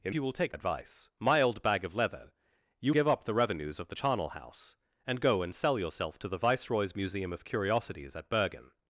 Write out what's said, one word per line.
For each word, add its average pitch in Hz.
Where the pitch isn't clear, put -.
"In 95
you 151
will 131
take -
advice, -
my 143
old 120
bag 101
of 85
leather, -
you 131
give 147
up 143
the 110
revenues 85
of 87
the -
charnel 110
house, -
and 127
go 117
and 90
sell 139
yourself 82
to -
the 92
viceroy's 113
museum 95
of 85
curiosities 101
at 82
Bergen. 90